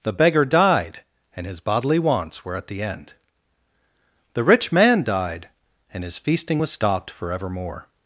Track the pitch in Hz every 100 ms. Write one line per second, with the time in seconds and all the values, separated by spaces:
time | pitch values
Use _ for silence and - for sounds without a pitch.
0 | 113 98 165 156 135 160 190 143 85 -
1 | _ _ _ - 87 87 - 107 131 160
2 | 160 117 80 - 92 92 - 98 104 76
3 | 73 _ _ _ _ _ _ _ _ _
4 | _ _ _ - 120 233 - 170 233 226
5 | 117 95 90 82 - _ _ _ _ 95
6 | 90 - - 165 - 151 156 - 107 95
7 | - - 87 92 95 92 87 98 - _